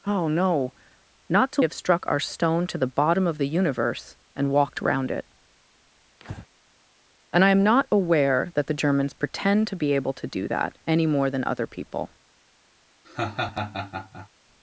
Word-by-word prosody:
"Oh, 200 -5 0
no; 155 -5 +1 0.6
not 260 +1 +4
till 280 - +2
have - - +1
struck 175 -1 0
our - - 0
stone 165 +3 0
to - - -5
the 130 - 0
bottom 165 +8 +2
of 160 -3 -2
the 140 - +1
universe, 140 -8 -2 0.2
and 140 0 -1
walked 145 0 +1
round 135 -1 0
it: - - -5 2.1
and 175 +2 +6
I 195 - +7
am 195 0 +5
not 255 +6 +4
aware 165 -7 +3
that 145 -2 -1
the 155 -1 -2
Germans 140 -1 +1
pretend 200 +8 0
to 195 - -6
be 150 -4 0
able 135 -1 -1
to - - -9
do - - -5
that, - - -3
any 160 0 +2
more 140 -3 +2
than 135 -1 -3
other - - -2
people. - - -8
155 Hz, 155 wpm, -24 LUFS, 140-185 Hz, 2.1 s, I